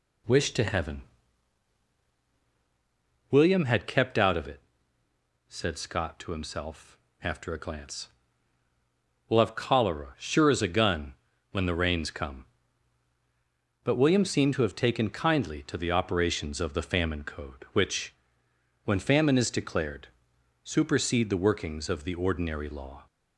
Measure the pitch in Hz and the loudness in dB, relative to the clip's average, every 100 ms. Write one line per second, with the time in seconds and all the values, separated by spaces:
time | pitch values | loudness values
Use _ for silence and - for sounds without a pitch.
0 | _ _ - 135 143 - 104 95 73 69 | _ _ 2 4 4 -2 0 0 -4 -8
1 | - _ _ _ _ _ _ _ _ _ | -14 _ _ _ _ _ _ _ _ _
2 | _ _ _ _ _ _ _ _ _ _ | _ _ _ _ _ _ _ _ _ _
3 | _ _ _ 135 165 190 135 117 - - | _ _ _ 6 6 4 2 2 2 0
4 | 127 - 95 85 78 71 _ _ _ _ | 0 2 2 2 -6 -14 _ _ _ _
5 | _ _ _ _ _ - 90 80 - 87 | _ _ _ _ _ -6 -6 -6 -6 -4
6 | 80 - - 80 78 - 76 - - _ | -4 -8 -8 -8 -8 -10 -10 -14 -20 _
7 | _ _ 90 76 - 80 - 78 73 - | _ _ -8 -6 -8 -8 -8 -10 -12 -14
8 | - _ _ _ _ _ _ _ _ _ | -14 _ _ _ _ _ _ _ _ _
9 | _ _ _ 113 110 - - 131 107 76 | _ _ _ 2 4 0 2 2 2 -2
10 | 69 - - - 151 123 98 98 107 82 | -10 -14 -2 4 4 4 0 2 2 2
11 | 71 - _ _ _ 98 92 85 90 87 | -6 -16 _ _ _ -2 -2 2 2 0
12 | 78 - 78 67 - _ _ _ _ _ | -4 -6 -8 -8 -18 _ _ _ _ _
13 | _ _ _ _ _ _ _ _ - 120 | _ _ _ _ _ _ _ _ -4 2
14 | 143 196 190 - 143 135 113 - 120 117 | 4 4 2 2 2 2 0 2 0 2
15 | 107 - 165 156 90 76 - 92 87 87 | -4 0 0 2 0 -8 -10 -6 0 0
16 | 90 87 85 - 76 71 82 76 - 92 | 0 0 0 -2 -6 -6 -4 -4 -2 0
17 | 82 76 73 - 69 - - 107 92 - | 0 -4 -10 -12 -16 -16 -2 0 0 -2
18 | - _ _ _ _ _ _ _ - 98 | -8 _ _ _ _ _ _ _ -2 -2
19 | - 143 156 131 117 - - 92 76 71 | 2 4 4 2 2 -4 -4 -4 -4 -8
20 | - _ _ _ _ _ - - 151 139 | -18 _ _ _ _ _ -4 -2 0 0
21 | - 127 107 95 101 104 85 78 78 85 | 0 0 0 2 2 2 -4 -8 -6 -6
22 | 80 85 92 90 85 76 73 73 67 71 | -6 -2 -2 0 -2 -4 -8 -10 -14 -16
23 | - _ _ | -20 _ _